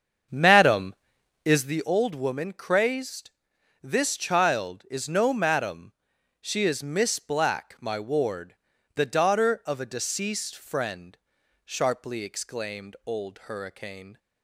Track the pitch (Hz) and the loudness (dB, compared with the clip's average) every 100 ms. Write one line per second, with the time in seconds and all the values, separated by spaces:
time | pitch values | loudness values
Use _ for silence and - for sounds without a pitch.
0 | _ _ _ 135 170 202 151 104 95 - | _ _ _ 2 8 10 8 4 -2 -14
1 | _ _ _ _ 156 151 135 160 151 190 | _ _ _ _ 2 2 2 -4 0 0
2 | 240 147 131 131 175 190 - 180 233 262 | 0 -2 -4 -4 -8 -10 0 2 2 -2
3 | 262 - - _ _ _ _ _ 135 - | -10 -14 -18 _ _ _ _ _ -2 0
4 | 285 - - 175 180 123 92 95 - 135 | 0 -4 0 4 4 2 -4 -10 -10 -8
5 | 143 175 240 247 160 156 113 85 92 _ | -2 2 2 2 2 0 -2 -8 -18 _
6 | _ _ _ _ - 208 196 143 143 165 | _ _ _ _ -6 0 0 0 -4 -2
7 | 233 - - 151 156 95 - - 117 107 | 0 -2 -4 0 0 0 -8 -10 -6 -6
8 | 110 151 120 90 90 _ _ _ _ - | -2 0 0 -4 -12 _ _ _ _ -4
9 | 139 160 180 202 226 226 - 135 123 120 | 0 2 2 2 0 0 -6 -6 -6 -6
10 | - - 202 208 - - - 147 117 92 | -6 -4 -4 -6 -8 -14 -6 -4 -4 -6
11 | 87 - _ _ _ _ - - 131 120 | -16 -20 _ _ _ _ -14 -2 0 0
12 | 123 120 101 - - 120 107 104 98 - | -6 -8 -8 -8 -10 -8 -6 -8 -12 -14
13 | - 113 98 101 - 107 95 - 104 95 | -8 -6 -8 -12 -12 -10 -10 -12 -14 -14
14 | 95 110 _ _ | -18 -20 _ _